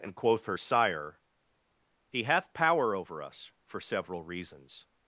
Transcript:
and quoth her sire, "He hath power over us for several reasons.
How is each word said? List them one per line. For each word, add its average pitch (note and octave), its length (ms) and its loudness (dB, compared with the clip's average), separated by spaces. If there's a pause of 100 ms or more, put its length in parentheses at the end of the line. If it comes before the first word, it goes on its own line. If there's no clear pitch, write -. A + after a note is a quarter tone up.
and G2 140 -12
quoth A2+ 300 2
her F#2+ 120 -4
sire, F2 640 0 (880)
"He A#2+ 140 -2
hath D#3+ 300 0
power D#3+ 420 4
over F2 260 -6
us - 300 -14 (140)
for - 160 -10
several F2+ 420 -4
reasons. E2 640 -12 (200)